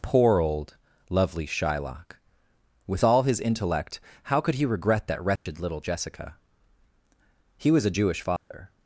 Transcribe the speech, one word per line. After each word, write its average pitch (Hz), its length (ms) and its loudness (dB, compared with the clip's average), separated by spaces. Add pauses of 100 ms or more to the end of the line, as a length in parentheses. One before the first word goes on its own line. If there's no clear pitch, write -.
Poor 117 380 4
old, 76 380 -2 (320)
lovely 82 360 0
Shylock! 71 720 -6 (720)
With 95 160 0
all 123 200 6
his 131 160 0
intellect, 92 600 -2 (240)
how 143 180 -2
could 151 140 -2
he 143 100 0
regret 107 420 0
that 82 160 -4
wretched 87 360 -4
little 82 200 -6
Jessica?" - 560 -8 (1200)
"He 147 140 2
was 147 140 4
a 101 60 2
Jewish 90 320 0
father." - 520 -6 (140)